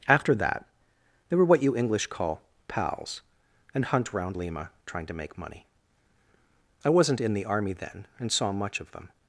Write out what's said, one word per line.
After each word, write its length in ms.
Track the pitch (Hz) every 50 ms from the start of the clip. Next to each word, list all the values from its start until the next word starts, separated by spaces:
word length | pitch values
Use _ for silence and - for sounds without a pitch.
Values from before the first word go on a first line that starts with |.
| -
After 280 | - 139 156 - - 135
that 300 | 104 85 69 - - - _ _ _ _ _ _ _ _ _ _ _ _ _
they 60 | 170
were 100 | 180 185
what 180 | 170 175 143 135
you 120 | 139 120
English 320 | 117 120 113 107 104 -
call 360 | - - - 92 80 80 - _ _ _ _ _ -
pals, 540 | - 117 90 73 - - - - - - _ _ _ _ _ _ _ _ _ - _
and 100 | 139 123
hunt 280 | - - 127 120 -
round 260 | - 98 90 92 95
Lima 360 | 90 87 87 82 76 80 - _ _ _
trying 200 | - - 87 82
to 60 | 78 85
make 240 | 80 78 73 -
money. 280 | - 82 - - - _ _ _ _ _ _ _ _ _ _ _ _ _ _ _ _ _ _ _ _ _ _ _ _ -
I 60 | 143
wasn't 320 | 160 175 165 139 135 117
in 120 | 120 107 104
the 120 | 98 95
army 280 | - 101 107 104 95 92
then 320 | 90 - - - 101 101 _ _ -
and 120 | 123 113
saw 200 | - - 120 101
much 280 | 98 101 101 98 - -
of 120 | - -
them. 180 | - - 98 - _ _ _